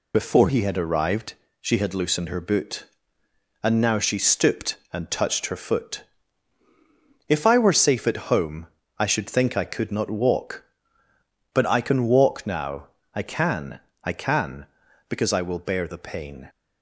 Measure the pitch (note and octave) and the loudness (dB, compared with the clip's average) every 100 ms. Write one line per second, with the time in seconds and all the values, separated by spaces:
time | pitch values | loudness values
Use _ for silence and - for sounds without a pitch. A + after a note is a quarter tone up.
0 | _ G#2+ - C#3+ F#2+ C3 G2+ F#2 E2 D#2+ | _ -2 4 4 6 4 0 -2 -2 0
1 | D#2+ G#2+ - - _ _ - A2 G2+ F#2 | 0 -2 -6 -18 _ _ -2 0 0 -2
2 | F2+ - E2+ F2 E2+ G#2 - - - _ | -4 -4 -4 -8 -2 -2 -2 -12 -14 _
3 | _ _ _ _ _ _ A2+ A2+ A#2 G#2+ | _ _ _ _ _ _ 0 2 2 2
4 | - G2+ - - D#3 - - - _ F2 | -2 -2 0 2 2 0 -8 -10 _ -10
5 | E2+ - G#2+ - - F#2 - G#2 - - | -6 -2 -2 -2 -6 -8 -2 -4 -4 -16
6 | - _ _ _ _ _ _ _ _ _ | -16 _ _ _ _ _ _ _ _ _
7 | _ _ _ D3+ A3 B3 G#3+ D#3+ - B2 | _ _ _ 4 6 6 6 4 4 4
8 | - - - A2+ D#2+ D#2 E2 _ _ _ | 0 -2 0 0 2 -6 -14 _ _ _
9 | G#2 - G2+ - B2+ G2+ F2+ - G#2+ G#2 | -2 0 0 0 2 0 -4 -6 -4 -4
10 | G#2 G#2+ B2 F#2 - - _ _ _ _ | -4 0 2 2 -2 -16 _ _ _ _
11 | _ _ _ _ _ - G#2 A#2 - C3+ | _ _ _ _ _ 0 2 0 2 0
12 | A#2 B2+ C3+ - G#2+ E2+ C#2+ C#2+ - _ | 4 6 4 2 -6 -6 -6 -8 -14 _
13 | _ G#2 - - E3+ G2 C#2 A#1 _ _ | _ -8 -6 -2 -2 -2 -8 -14 _ _
14 | - F2 - D3 D#2 C#2 C#2+ _ _ _ | -8 -6 -2 -2 -2 -10 -16 _ _ _
15 | _ G2+ A2+ F#2+ F2+ F2 - F#2 E2+ E2+ | _ -4 0 0 -2 -6 -4 -4 -4 -8
16 | - F#2 D2 C#2 C2+ _ _ _ | -10 -10 -10 -14 -18 _ _ _